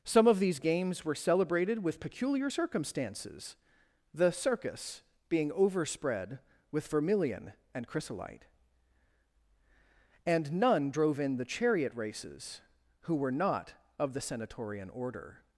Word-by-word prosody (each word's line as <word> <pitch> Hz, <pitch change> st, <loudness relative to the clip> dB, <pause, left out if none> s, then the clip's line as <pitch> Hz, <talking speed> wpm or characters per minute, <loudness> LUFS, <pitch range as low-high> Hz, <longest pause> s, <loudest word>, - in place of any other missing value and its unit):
Some 225 Hz, 0 st, +7 dB
of 230 Hz, -5 st, +8 dB
these 185 Hz, -7 st, +2 dB
games 170 Hz, +4 st, 0 dB
were 150 Hz, -2 st, -1 dB
celebrated 175 Hz, +7 st, +2 dB
with 160 Hz, -2 st, -2 dB
peculiar 275 Hz, +2 st, -1 dB
circumstances; 335 Hz, +5 st, -4 dB, 0.6 s
the 175 Hz, +3 st, +5 dB
Circus 225 Hz, +8 st, -3 dB, 0.3 s
being 155 Hz, -3 st, +2 dB
overspread 180 Hz, -7 st, 0 dB, 0.3 s
with 155 Hz, 0 st, -2 dB
vermilion 155 Hz, -, 0 dB, 0.2 s
and -, -, -6 dB
chrysolite; -, -, -8 dB, 1.8 s
and 165 Hz, -3 st, +2 dB
none 175 Hz, -, +4 dB
drove 155 Hz, 0 st, +2 dB
in 135 Hz, -3 st, 0 dB
the 125 Hz, -, -3 dB
chariot 235 Hz, -, +1 dB
races 110 Hz, -3 st, -8 dB, 0.4 s
who 165 Hz, -, -1 dB
were 140 Hz, -3 st, 0 dB
not 130 Hz, -, 0 dB, 0.2 s
of 145 Hz, -3 st, -1 dB
the 140 Hz, -, -5 dB
senatorian 105 Hz, -4 st, -7 dB
order. 125 Hz, 0 st, -9 dB
160 Hz, 120 wpm, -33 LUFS, 140-195 Hz, 1.8 s, of